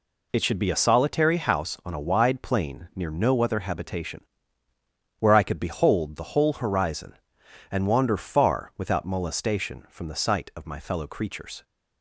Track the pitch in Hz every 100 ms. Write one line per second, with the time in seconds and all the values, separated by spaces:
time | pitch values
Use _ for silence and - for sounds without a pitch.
0 | _ _ _ 113 - 98 92 80 - 120
1 | 147 - 160 170 - 80 78 - 90 80
2 | 76 98 123 87 - 113 76 67 87 95
3 | 85 80 113 127 117 107 95 85 85 87
4 | 80 - _ _ _ _ _ _ _ _
5 | _ _ 107 107 98 85 82 - 165 95
6 | 76 76 78 143 151 143 113 98 90 78
7 | - - _ _ _ - - 98 98 120
8 | 131 98 - 143 120 58 - - 92 92
9 | 92 95 85 - 113 104 - 67 - -
10 | 80 76 - 98 - - 76 73 - 90
11 | 73 - 107 - 80 - _ _ _ _